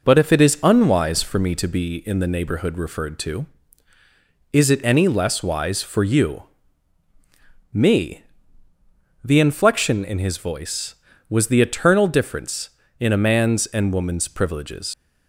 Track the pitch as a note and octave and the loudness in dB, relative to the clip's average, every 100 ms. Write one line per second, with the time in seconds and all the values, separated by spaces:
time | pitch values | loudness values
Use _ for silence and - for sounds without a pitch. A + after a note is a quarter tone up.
0 | - C#3+ D3 D3+ D3 - D#3 A#3 F#3+ F2+ | 4 4 4 4 4 4 4 4 4 2
1 | D#2+ E2 - G2+ F#2 E2+ F2 F2+ F2 E2+ | 0 -4 -4 -2 -2 -2 -4 -4 -4 -6
2 | - F#2+ F2+ F2 F2 E2 F2+ E2 D#2+ - | -4 -2 -2 -4 -4 -4 -6 -6 -8 -8
3 | D2+ D#2 E2 E2+ D#3 _ _ _ _ _ | -10 -8 -8 -8 -10 _ _ _ _ _
4 | _ _ _ _ _ C#3+ C#3 C3+ A#2+ C3+ | _ _ _ _ _ 2 4 2 2 2
5 | F#3+ G#2 F#2 - F#2 D#2 D#2 F#2+ - - | 4 2 -2 -2 -4 -4 -4 -6 -4 -2
6 | G2+ C#3+ F2+ C2+ - _ _ _ _ _ | 0 2 0 -4 -18 _ _ _ _ _
7 | _ _ _ _ - - _ G2+ D#3 F#3+ | _ _ _ _ -20 -20 _ 0 2 2
8 | D#2+ - _ _ _ - _ _ _ _ | -2 -12 _ _ _ -20 _ _ _ _
9 | _ _ A#2 D3 D3+ - G#3 A3+ - A2 | _ _ 0 4 4 4 2 2 -2 -2
10 | G2 F#2+ F#2+ E2+ F2+ C#2+ D#2+ - - - | -2 -4 -2 -4 -6 -8 -8 -10 -12 -16
11 | _ _ _ A2 G#2+ A#2+ A#2 - E3+ G3 | _ _ _ -2 2 2 2 2 2 4
12 | G3+ D3 - C#2+ A#1 - - _ _ _ | 2 0 -2 -8 -10 -12 -12 _ _ _
13 | A#2 G2+ A2 A2+ A2+ A2+ - A2 G2+ F#2 | 0 2 2 2 2 0 -2 -2 0 -2
14 | F2 F2 - - F#2 D#2 C#2+ G1+ - - | -4 -6 -8 -4 -4 -4 -10 -12 -12 -14
15 | _ _ | _ _